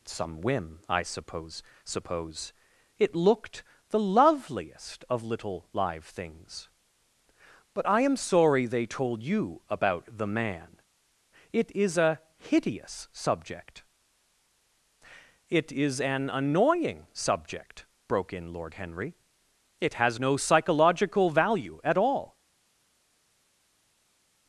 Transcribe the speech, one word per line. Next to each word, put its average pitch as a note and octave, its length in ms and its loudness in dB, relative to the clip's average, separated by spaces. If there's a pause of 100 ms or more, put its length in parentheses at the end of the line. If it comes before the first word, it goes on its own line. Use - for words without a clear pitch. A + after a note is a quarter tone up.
Some D#2+ 360 -8
whim, F2 380 -2 (100)
I F2+ 140 2
suppose E2 600 -10 (200)
suppose. E2 680 -8 (440)
It - 180 2
looked F#3+ 480 2 (260)
the G#3+ 100 0
loveliest G3+ 1080 2
of A#2+ 140 0
little G#2+ 500 -6
live F2 320 -2
things. E2 640 -14 (1040)
But - 140 -2
I G#3 160 4
am C#4 160 2
sorry D3+ 480 4
they A#2 220 0
told A#2+ 360 -2
you C3+ 460 -4
about G2+ 500 -2
the G#2+ 80 -2
man. G2+ 500 -4 (760)
It A3+ 220 0
is F#3+ 220 0
a D#3+ 240 2 (160)
hideous - 720 -4
subject." - 720 -6 (1700)
"It D#3 240 0
is C#3 260 -2
an C3+ 320 -2
annoying D3 840 0
subject," - 720 -6 (220)
broke G2 260 -2
in E2+ 200 -10
Lord E2+ 220 -10
Henry. F#2 420 -10 (640)
"It E3 140 -2
has A#2+ 260 2
no C3+ 180 2
psychological E3+ 960 4
value D3+ 520 0
at D#3+ 140 0
all. B3+ 380 0 (2250)